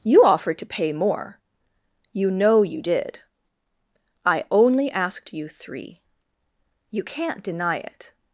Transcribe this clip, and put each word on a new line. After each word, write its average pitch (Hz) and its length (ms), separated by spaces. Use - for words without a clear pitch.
You 294 200
offered 165 360
to - 60
pay 156 280
more, 175 460
you 190 200
know 208 320
you 160 180
did. - 380
I 165 260
only 254 400
asked - 420
you 151 140
three; - 540
you 214 140
can't 302 400
deny 170 340
it." - 360